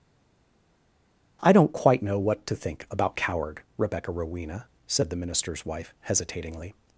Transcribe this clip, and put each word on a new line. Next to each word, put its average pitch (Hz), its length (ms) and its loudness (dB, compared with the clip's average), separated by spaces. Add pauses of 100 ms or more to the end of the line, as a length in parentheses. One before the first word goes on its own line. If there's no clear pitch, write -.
(1400)
"I 190 100 8
don't 180 200 8
quite 127 320 4
know 101 160 -2
what 104 280 -2
to 104 100 -4
think - 340 -8
about 98 240 0
coward, 78 480 -4 (140)
Rebecca 95 340 -2
Rowena," 85 560 -8 (200)
said - 240 -2
the 90 60 -4
minister's 87 480 -4
wife 80 360 -8
hesitatingly. 85 760 -6 (220)